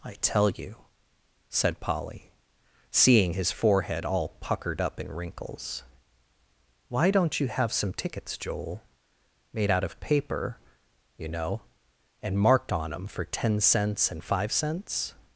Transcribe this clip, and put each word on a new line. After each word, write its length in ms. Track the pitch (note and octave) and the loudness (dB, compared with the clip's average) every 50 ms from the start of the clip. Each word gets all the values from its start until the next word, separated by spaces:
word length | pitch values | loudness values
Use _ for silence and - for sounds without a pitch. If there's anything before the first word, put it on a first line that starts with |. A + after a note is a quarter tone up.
| - | -14
"I 120 | A2+ G2+ - | -14 -6 -2
tell 280 | - - - G#2+ G#2 G#2 | -2 2 4 4 2 2
you," 280 | - - D2 - - - - _ _ _ _ _ _ _ _ _ _ _ _ _ | 0 -2 -10 -12 -12 -16 -20 _ _ _ _ _ _ _ _ _ _ _ _ _
said 300 | - - - F2+ E2 - | 0 2 2 2 0 -2
Polly, 520 | - - D#2 D#2 D#2+ E2 D#2+ - - - _ _ _ _ _ _ _ _ _ _ _ _ | -4 -2 -2 -2 -4 -8 -10 -14 -18 -20 _ _ _ _ _ _ _ _ _ _ _ _
seeing 440 | - - - C3 B2 A2 F#2+ F2 E2 | 4 6 8 8 8 6 6 4 0
his 180 | G2 F2+ - | 0 -2 -2
forehead 520 | - - - A2 G2+ F#2+ F2 - E2 E2 D#2+ | -2 2 4 4 4 4 2 -2 -6 -4 -2
all 240 | D2+ F#2+ F2+ D#2 - - - | 0 0 0 0 -2 -6 -12
puckered 420 | - - A2 - - F2 D#2+ - | -4 -4 -4 -2 -2 -6 -2 -2
up 180 | F#2 E2 - - | -2 -4 -4 -6
in 120 | F2 E2 | -10 -8
wrinkles; 720 | D#2 E2 F2+ E2+ - - - - - - - - - - - - _ _ _ _ _ _ _ _ _ _ _ _ _ _ _ _ _ _ _ _ | -8 -8 -8 -8 -8 -10 -10 -10 -10 -10 -10 -10 -10 -12 -14 -18 _ _ _ _ _ _ _ _ _ _ _ _ _ _ _ _ _ _ _ _
"why 220 | B2 B2 D3+ F#3+ | -2 2 2 4
don't 280 | G3 G3 F3+ D#3 - - | 4 4 2 2 0 -2
you 80 | C#3+ | -2
have 240 | B2 - - B2 G#2 | -2 0 -2 -2 0
some 220 | - - - F#2+ - | 0 0 0 -2 -4
tickets, 440 | - - F2+ - - _ - - | -4 -8 -8 -8 -8 _ -10 -10
Joel, 460 | - - F2 D#2+ D#2 D#2+ E2 F2+ G#2+ _ _ _ _ _ _ _ _ _ _ _ _ _ _ - | -8 -6 -6 -6 -6 -6 -6 -8 -10 _ _ _ _ _ _ _ _ _ _ _ _ _ _ -4
made 160 | A2+ G#2 G2 | -2 0 2
out 140 | F#2+ F#2 F#2+ | 2 2 0
of 160 | F2 - - | -2 -8 -10
paper, 580 | - - D3+ D3 - - - D2 E2 G#2+ A#2 - _ - _ _ _ _ _ _ _ _ _ | -2 0 0 0 0 -2 -6 -4 -4 -6 -6 -10 _ -20 _ _ _ _ _ _ _ _ _
you 100 | - E2 | -10 -8
know, 340 | D2+ D#2+ E2 D#2+ E2+ G2 - - _ _ _ _ _ _ _ _ _ _ _ - | -6 -4 -4 -2 -2 -4 -6 -8 _ _ _ _ _ _ _ _ _ _ _ -4
and 160 | G#2 F#2 G2+ | -2 0 2
marked 320 | G2+ A#2 C3 B2+ - - | 4 4 4 4 2 -2
on 220 | G#2 E2 D#2+ D#2+ E2 | -4 -2 -2 -4 -6
'em 140 | - F#2+ | -8 -8
for 180 | F#2+ - - F2 | -8 -6 -6 -6
ten 340 | - - - - A2+ G#2+ G#2 | -6 -4 -2 0 0 2 4
cents 520 | G2+ - - G#2+ G#2 G#2+ G#2 - - - | 4 4 4 4 2 0 2 2 0 0
and 120 | F2 E2 - | 0 -6 -2
five 280 | - G2+ F#2 G2+ A2 | -2 0 0 0 0
cents?" 640 | - - - D3+ D#3+ F3+ - - - - - - - - _ _ _ | 0 0 0 0 -4 -6 -6 -6 -4 -4 -4 -6 -8 -16 _ _ _